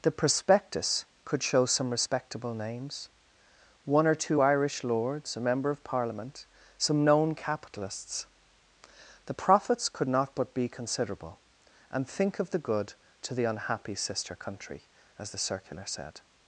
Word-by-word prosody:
The 160 - +4
prospectus 190 +7 +3 0.2
could - - -2
show 125 0 +4
some 130 -2 +3
respectable 125 0 -2
names: 120 +6 -8 0.8
one 150 +3 +5
or 160 - +6
two 155 -1 +2
Irish 140 0 +4
lords, 125 +5 -1
a 110 - -8
member 130 +4 +1
of 145 0 -7
Parliament, 120 0 -5 0.3
some 150 -2 +3
known 155 +2 +6
capitalists. 130 -11 -6 1.0
The - - -7
profits 225 +5 +4
could 150 -4 -3
not 135 +1 +1
but 130 -1 -3
be 125 -1 0
considerable, 110 -9 -5 0.5
and 130 +1 -3
think 195 +1 -1
of 190 -2 -2
the 185 - 0
good 110 - -3 0.3
to 125 - -6
'the 125 - 0
unhappy 110 -1 -3
sister - - -3
country' - - -12 0.3
as - - -8
the - - -12
circular - - -4
said. - - -8
135 Hz, 145 wpm, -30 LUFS, 120-150 Hz, 1.0 s, or